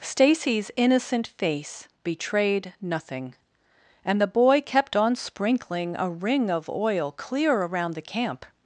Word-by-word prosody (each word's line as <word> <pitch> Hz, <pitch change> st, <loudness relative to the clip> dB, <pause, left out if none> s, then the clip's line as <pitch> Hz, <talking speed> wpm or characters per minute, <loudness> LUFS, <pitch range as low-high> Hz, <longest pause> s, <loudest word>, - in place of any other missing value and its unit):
Stacy's 265 Hz, -7 st, +3 dB
innocent 245 Hz, -1 st, +2 dB
face 155 Hz, -6 st, -5 dB, 0.2 s
betrayed 195 Hz, +2 st, -1 dB
nothing, 145 Hz, -8 st, -6 dB, 0.7 s
and 195 Hz, +2 st, +1 dB
the 205 Hz, -, +5 dB
boy 245 Hz, +7 st, +6 dB
kept 275 Hz, -2 st, +1 dB
on 220 Hz, +4 st, +4 dB
sprinkling 195 Hz, -7 st, -3 dB
a 185 Hz, +1 st, -2 dB
ring 210 Hz, +7 st, 0 dB
of 165 Hz, -3 st, -2 dB
oil 195 Hz, -9 st, -1 dB
clear 280 Hz, -, 0 dB
around 175 Hz, -1 st, -2 dB
the 160 Hz, -, -9 dB
camp. 230 Hz, +9 st, -5 dB
205 Hz, 130 wpm, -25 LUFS, 175-245 Hz, 0.7 s, boy